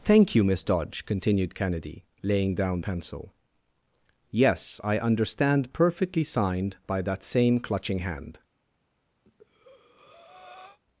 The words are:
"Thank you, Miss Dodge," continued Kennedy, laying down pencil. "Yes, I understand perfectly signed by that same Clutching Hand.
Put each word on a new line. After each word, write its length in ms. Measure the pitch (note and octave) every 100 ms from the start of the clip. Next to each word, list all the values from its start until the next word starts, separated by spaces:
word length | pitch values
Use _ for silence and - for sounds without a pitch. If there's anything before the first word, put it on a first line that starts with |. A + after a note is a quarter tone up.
"Thank 300 | - G#3+ G3+
you, 100 | -
Miss 200 | G2 F#2+
Dodge," 420 | - F2+ D#2 -
continued 500 | - G2 G#2+ G2+ F2+
Kennedy, 500 | - F#2+ E2+ E2 - _ _
laying 320 | G2 G2+ F#2+
down 260 | F2+ F#2+ F2+
pencil. 540 | F#2+ F2+ - D2 - _ _ _ _ _ _ _ _ _ _
"Yes, 480 | G#2+ B2+ F#2 - -
I 140 | G#2 G#2
understand 760 | A#2 A2 A2 - C#3+ C#3+ B2+
perfectly 500 | - F3 F3 F#3 E3
signed 540 | D3+ - G2 F#2 G2 - -
by 140 | G2
that 240 | F#2+ F#2+
same 340 | - B2 A#2+ A#2+
Clutching 420 | - G2 - F#2+
Hand. 380 | F#2 D2 D2 - _ _ _ _ _ _ _ _ _ _ - _ - C5+ _ _ - E5+ E5+ F#5 F4+ F#4 F#4+ G4+ _ _